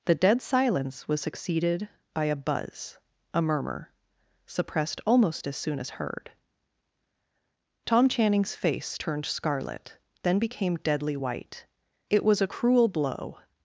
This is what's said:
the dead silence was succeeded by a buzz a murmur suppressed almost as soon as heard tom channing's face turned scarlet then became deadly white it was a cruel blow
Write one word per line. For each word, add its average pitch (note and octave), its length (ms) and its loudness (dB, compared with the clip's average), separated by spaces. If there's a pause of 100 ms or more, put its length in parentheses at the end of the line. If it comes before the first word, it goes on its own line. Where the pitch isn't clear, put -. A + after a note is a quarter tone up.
the E3+ 100 6
dead G#3 260 4
silence F3+ 680 0
was D3+ 140 0
succeeded E3+ 680 -2 (280)
by D#3 100 0
a D3+ 100 2
buzz - 640 -6 (380)
a E3 60 4
murmur D3+ 500 -2 (560)
suppressed - 580 -4
almost A3 400 4
as C#3 100 -4
soon D3 220 -4
as B2 140 -6
heard - 400 -8 (1500)
tom B3 240 4
channing's G#3 460 2
face - 420 -2
turned D3 300 -4
scarlet - 720 -4 (260)
then F3+ 160 2
became G3 380 -2
deadly D3 400 -2
white - 500 -8 (460)
it G#3 120 4
was G#3 180 4
a F#3+ 60 4
cruel A#3+ 420 4
blow D3+ 500 -2 (280)